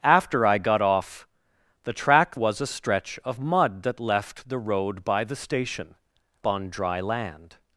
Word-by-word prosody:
After - - +5
I 100 0 +5
got 110 +2 +2
off 95 -3 0 0.6
the - - -5
track 150 +3 +5
was 110 -1 -1
a 140 - -2
stretch 95 -6 -3
of 130 0 -6
mud 150 - +2
that 125 -2 -3
left 105 +2 -3
the 130 0 -4
road 100 -3 -3
by 100 - 0
the 140 - -7
station 125 -2 -5 0.5
on 95 -1 -1
dry 90 0 -3
land. 95 -6 -6
105 Hz, 160 wpm, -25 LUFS, 95-125 Hz, 0.6 s, After